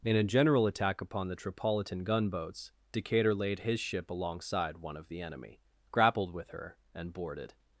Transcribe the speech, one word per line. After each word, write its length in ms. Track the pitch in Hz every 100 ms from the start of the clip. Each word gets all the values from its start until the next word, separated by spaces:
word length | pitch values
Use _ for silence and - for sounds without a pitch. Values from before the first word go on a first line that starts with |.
In 120 | 113
a 80 | 110
general 420 | 104 120 156 135
attack 340 | 107 - 98 92
upon 280 | 95 104 92
the 80 |
Tripolitan 680 | 90 101 - 110 107 98 92
gunboats, 680 | 92 110 104 87 80 - - _ _
Decatur 440 | 113 - 113 110
laid 240 | 101 101 98
his 200 | 107 117
ship 300 | - 95 -
alongside 680 | 90 87 85 - 95 82 78
one 200 | 80 76
of 120 | -
the 120 | 85
enemy, 380 | 82 71 55 - _ _ _
grappled 420 | 117 113 110 92
with 160 | 85 -
her 300 | - - - _
and 180 | 85 85
boarded. 400 | 90 82 73 64 _ _ _